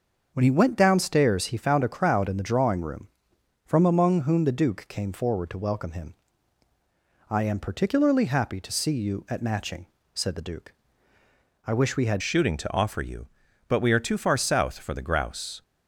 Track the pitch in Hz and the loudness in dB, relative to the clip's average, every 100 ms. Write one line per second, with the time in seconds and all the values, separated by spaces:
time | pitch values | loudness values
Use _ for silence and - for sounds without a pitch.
0 | _ _ _ - 127 135 247 240 190 190 | _ _ _ 2 4 6 2 4 4 4
1 | - 151 135 95 - 113 143 147 123 - | 2 4 4 2 -2 -4 0 0 0 0
2 | 180 110 98 98 95 120 131 90 80 69 | 0 2 0 -4 -2 0 2 0 -4 -8
3 | - _ _ _ _ _ _ 156 180 175 | -14 _ _ _ _ _ _ 4 4 4
4 | 175 180 135 165 151 127 151 95 - - | 4 2 2 2 2 2 -2 -2 -10 -6
5 | 101 92 123 104 85 95 104 104 85 85 | -6 -4 -2 -2 -4 -6 -4 -4 -6 -10
6 | 73 - _ _ _ _ _ _ _ _ | -12 -16 _ _ _ _ _ _ _ _
7 | _ _ _ 107 107 104 - - - 277 | _ _ _ -2 0 -2 -6 -4 0 2
8 | 294 262 190 139 113 95 - - - 139 | 2 2 2 0 -2 -6 -6 -4 -2 -2
9 | 101 98 - 127 117 104 - 85 90 _ | -2 -4 -6 -6 -2 -4 -4 -12 -14 _
10 | _ - 95 85 85 80 - _ _ _ | _ -6 -6 -6 -10 -12 -14 _ _ _
11 | _ _ _ _ _ _ - 113 131 - | _ _ _ _ _ _ -4 0 0 0
12 | 117 101 - 165 139 73 - - 104 - | 0 0 0 0 0 -2 -2 -2 -2 -2
13 | 64 60 - _ _ _ _ - 120 113 | -8 -10 -14 _ _ _ _ 2 4 2
14 | - 214 190 135 - 135 67 - - 69 | 2 -2 0 0 2 2 0 -4 -10 -8
15 | - 78 60 - - - _ _ | -2 -2 -2 -8 -12 -14 _ _